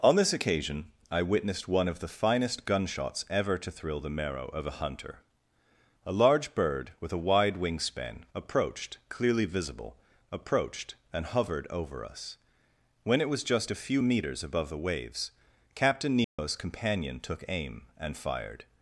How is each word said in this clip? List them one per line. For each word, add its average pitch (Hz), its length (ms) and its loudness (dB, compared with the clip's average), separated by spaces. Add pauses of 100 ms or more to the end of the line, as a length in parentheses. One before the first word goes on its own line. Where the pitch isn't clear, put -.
On 139 120 10
this 196 180 4
occasion 76 520 0 (260)
I 85 100 2
witnessed 95 460 0
one 92 200 4
of 85 120 -4
the 87 80 -6
finest 120 580 0
gunshots 95 640 -2
ever 98 300 0
to - 100 -8
thrill 78 300 -6
the 73 100 -6
marrow 73 420 -4
of 76 140 -6
a 73 120 -6
hunter. - 420 -8 (880)
A 95 40 -6
large 131 440 6
bird 71 340 0 (100)
with 85 140 -6
a 90 60 -2
wide 98 380 4
wingspan, 80 680 -4 (120)
approached - 640 -2 (120)
clearly 117 360 2
visible, 80 500 -4 (360)
approached - 640 -2 (180)
and 82 140 -4
hovered 92 420 -2
over 69 340 -6
us. - 340 -14 (680)
When 127 180 4
it 151 80 6
was 135 140 0
just 117 260 2
a 101 60 -2
few 135 260 2
meters 107 420 2
above 78 280 -2
the 76 80 -6
waves, 73 540 -4 (440)
Captain 135 400 2
Nemo's 110 400 0
companion 82 640 -2
took - 300 -6
aim 69 320 -6 (160)
and 73 180 -6
fired. 57 480 -6 (180)